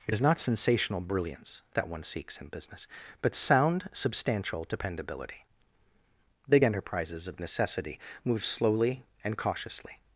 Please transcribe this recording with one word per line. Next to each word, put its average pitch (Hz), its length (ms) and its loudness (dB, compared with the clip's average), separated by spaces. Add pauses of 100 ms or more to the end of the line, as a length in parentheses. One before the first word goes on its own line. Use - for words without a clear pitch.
It - 80 0
is 110 80 2
not 151 180 4
sensational 110 600 2
brilliance 87 600 -4 (120)
that - 160 -2
one 82 140 -6
seeks - 380 -8
in 71 60 -12
business, - 400 -12 (340)
but - 140 0
sound, 156 580 4
substantial 101 720 -2
dependability. 76 800 -8 (1040)
Big 135 160 10
enterprises 90 640 0
of 90 120 -10
necessity 85 600 -2 (240)
move 113 220 0
slowly 117 580 2 (200)
and 107 140 -2
cautiously. - 600 -4 (160)